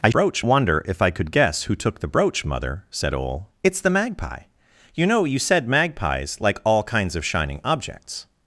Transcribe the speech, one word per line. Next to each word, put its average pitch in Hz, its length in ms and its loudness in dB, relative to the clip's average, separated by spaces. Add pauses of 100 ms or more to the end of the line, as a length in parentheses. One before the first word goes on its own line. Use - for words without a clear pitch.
"I - 60 6
brooch - 360 4
wonder 117 400 4
if 92 160 -4
I 92 100 4
could 80 200 -4
guess 127 340 2
who 107 120 -2
took - 240 -4
the 76 80 -6
brooch, - 360 0
mother," 67 460 -4
said 69 240 -4
Ole. 65 340 -6 (140)
"It's 185 180 0
the 185 100 2
magpie. 202 560 -4 (480)
You 165 120 0
know 220 160 2
you 135 160 0
said 143 300 2
magpies 127 720 -2
like 104 240 0
all 110 180 2
kinds 101 320 -2
of 80 100 -4
shining 73 380 -2
objects." - 640 -8 (200)